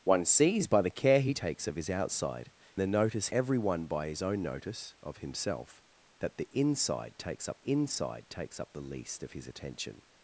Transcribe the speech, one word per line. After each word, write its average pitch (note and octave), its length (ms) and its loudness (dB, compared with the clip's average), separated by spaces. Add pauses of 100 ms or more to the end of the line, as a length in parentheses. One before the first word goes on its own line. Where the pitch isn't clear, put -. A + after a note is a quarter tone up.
One F#2 220 6
sees F3+ 420 6
by G#2 140 6
the F2+ 80 2
care C3+ 320 6
he C3+ 120 2
takes - 360 -4
of D2 80 -4
his E2 140 -4
outside, C#2 640 -2 (280)
the F#2+ 80 2
notice G#2+ 460 2
every B2+ 240 0
one F2+ 300 0
by D2+ 220 -2
his D#2 120 -6
own F#2+ 220 -2
notice D2 600 -8
of - 160 -10
himself, C#2 640 -6 (360)
that - 180 -4
the - 160 -6
inside A#2+ 640 -2
takes - 320 -8
up - 160 -10
inside A2+ 640 -2
takes - 320 -10
up - 140 -8
the D2 80 -10
least C2+ 420 -10
of C2 80 -12
his B1+ 160 -12
attention. B1 540 -10 (220)